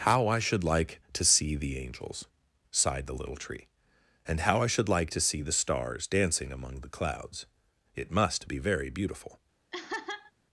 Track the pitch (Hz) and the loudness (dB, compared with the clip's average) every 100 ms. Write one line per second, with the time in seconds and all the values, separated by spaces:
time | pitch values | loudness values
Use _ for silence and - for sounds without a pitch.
0 | 104 123 107 113 107 110 85 82 80 - | 6 4 4 2 2 2 4 4 2 -4
1 | _ - - - 76 73 73 65 64 - | _ 2 6 6 4 -2 -2 -4 -8 -10
2 | 50 - - _ _ _ _ - - 67 | -10 -10 -14 _ _ _ _ 2 2 0
3 | 67 - - - - - - _ _ _ | -4 -6 -6 -8 -10 -12 -14 _ _ _
4 | _ _ - 80 90 107 120 - 104 87 | _ _ -2 0 4 4 4 2 4 2
5 | 85 90 - 76 71 - - 69 60 60 | 2 0 0 0 -2 0 2 0 -2 -6
6 | - 95 92 - 69 65 64 65 67 - | 0 2 2 0 -4 -8 -10 -10 -12 -6
7 | 82 64 - - - _ _ _ _ - | -4 -4 -10 -14 -16 _ _ _ _ -10
8 | - 85 104 - - 71 80 85 67 69 | -2 2 2 0 -6 -4 0 0 -2 -4
9 | 98 - - - _ _ _ 349 - - | -4 -4 -14 -20 _ _ _ -14 -8 -8
10 | - 415 - _ _ | -6 -12 -12 _ _